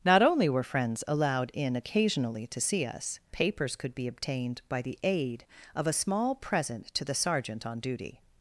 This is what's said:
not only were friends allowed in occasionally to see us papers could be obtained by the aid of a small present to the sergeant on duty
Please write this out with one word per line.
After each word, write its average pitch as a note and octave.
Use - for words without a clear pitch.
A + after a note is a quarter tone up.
not F#3
only C#4
were B2+
friends A#2+
allowed C#3
in C3
occasionally B2
to -
see F3
us -
papers D#3
could B2
be B2
obtained B2
by B2+
the B2
aid C#3
of D3+
a D#3+
small A3+
present C#3
to C#3
the C3+
sergeant B2+
on A#2
duty B2